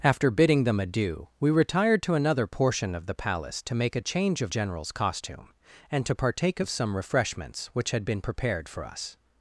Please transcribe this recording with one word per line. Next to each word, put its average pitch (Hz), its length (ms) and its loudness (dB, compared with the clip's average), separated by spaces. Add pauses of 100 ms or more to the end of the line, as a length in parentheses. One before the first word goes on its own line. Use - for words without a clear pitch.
After 135 280 4
bidding 147 320 6
them 113 160 4
adieu, 92 500 -2 (100)
we 147 120 4
retired 180 520 4
to 175 120 0
another 143 320 2
portion 117 480 0
of 85 100 -6
the 95 80 -4
palace 87 480 -4
to - 140 -6
make 120 200 0
a 127 60 -2
change 190 400 0
of 101 100 -2
General's 90 440 -4
costume, - 600 -4 (380)
and 139 160 -2
to - 100 0
partake 165 440 0
of - 100 -2
some 104 280 -2
refreshments - 720 -4
which - 220 -4
had 110 120 -2
been 101 160 -2
prepared 101 480 -4
for 80 160 -10
us. - 320 -12 (240)